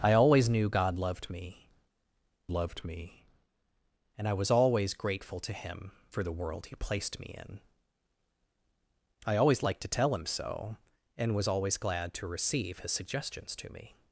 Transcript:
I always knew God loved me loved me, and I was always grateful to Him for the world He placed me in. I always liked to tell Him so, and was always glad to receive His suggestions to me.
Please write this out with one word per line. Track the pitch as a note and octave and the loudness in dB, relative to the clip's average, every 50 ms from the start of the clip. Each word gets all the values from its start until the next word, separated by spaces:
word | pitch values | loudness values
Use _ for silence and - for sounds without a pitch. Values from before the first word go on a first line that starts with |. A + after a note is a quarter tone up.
| - | 6
I | G#2+ A2 | 8 8
always | A2+ B2 D3+ D3 C3+ B2 A2+ | 8 8 8 8 8 6 6
knew | A#2 A2 G#2+ | 4 4 4
God | G#2 - G2 F#2 F#2 F2 | 2 2 2 2 2 0
loved | F2+ F#2 F2+ F2+ - - - | 0 -2 -2 -2 -4 -8 -10
me | F2+ F2+ F2+ F2+ F2+ - _ _ _ _ _ _ _ _ _ _ _ _ _ _ _ _ _ - | -10 -10 -10 -12 -14 -16 _ _ _ _ _ _ _ _ _ _ _ _ _ _ _ _ _ -2
loved | E2+ F2 E2+ E2 - - - | 0 0 0 -2 -4 -8 -10
me, | E2+ E2 E2+ E2 E2+ - - _ - _ _ _ _ _ _ _ _ _ _ _ _ _ _ _ _ _ - | -8 -8 -8 -10 -12 -16 -20 _ -20 _ _ _ _ _ _ _ _ _ _ _ _ _ _ _ _ _ -4
and | G#2+ | 0
I | G#2+ | 0
was | G#2 F#2+ G2+ - | 2 0 2 4
always | B2 A#2+ B2+ C3 A#2+ G#2+ G2+ G2 - | 6 6 6 6 6 4 2 0 -4
grateful | - - G#2 G2 G2 - - F#2+ F2 | -2 -2 -2 -2 -2 -4 -8 -10 -8
to | - - | -6 -8
Him | G2+ - - F2+ F2 F2 F#2+ F#2+ - - _ _ | -8 -8 -8 -10 -10 -10 -12 -14 -16 -20 _ _
for | - G#2 F#2+ | -4 -4 -4
the | E2+ | -2
world | E2+ E2 F2 D#2+ D#2+ F2+ - | -4 -4 -4 -4 -6 -6 -10
He | - - | -12 -8
placed | - - - G#2+ G#2 - - - - | -8 -4 -2 -2 -4 -4 -6 -10 -10
me | - - - - | -12 -12 -12 -14
in. | - - G2+ G#2 _ _ _ _ _ _ _ _ _ _ _ _ _ _ _ _ _ _ _ _ _ _ _ _ _ _ _ _ _ _ _ _ - | -14 -14 -14 -16 _ _ _ _ _ _ _ _ _ _ _ _ _ _ _ _ _ _ _ _ _ _ _ _ _ _ _ _ _ _ _ _ -2
I | A2+ G#2+ | 0 2
always | G#2 B2+ D3+ C3 - | 4 6 4 4 4
liked | - E2+ - _ | 2 -2 -2 _
to | - - | -6 -4
tell | - - B2+ D3 | 0 2 2 2
Him | C3 F2 E2 | 2 -2 -4
so, | - - - - - - - - G#2+ A2 - _ _ _ _ _ _ _ | -6 -6 -6 -6 -6 -6 -8 -8 -10 -10 -12 _ _ _ _ _ _ _
and | - A#2+ A2+ G#2+ | -2 0 2 2
was | G2+ G2 | 2 2
always | G#2 F#2+ G2 F#2+ G2 - | 2 0 0 0 0 -2
glad | - - G2+ F2+ F2 E2+ F2 - | -2 -2 -2 -2 -2 -4 -6 -6
to | - - | -8 -6
receive | F2 F2 - - - - C#3 F#2+ F2+ F2+ - | -6 -6 -4 -2 -2 -2 -2 -2 -4 -8 -8
His | - - | -6 -6
suggestions | - - F2+ - - - - - - - - - - | -6 -6 -6 -6 -6 -6 -6 -6 -12 -12 -12 -12 -12
to | - - - | -12 -12 -14
me. | - - - - - _ _ _ | -14 -16 -16 -18 -20 _ _ _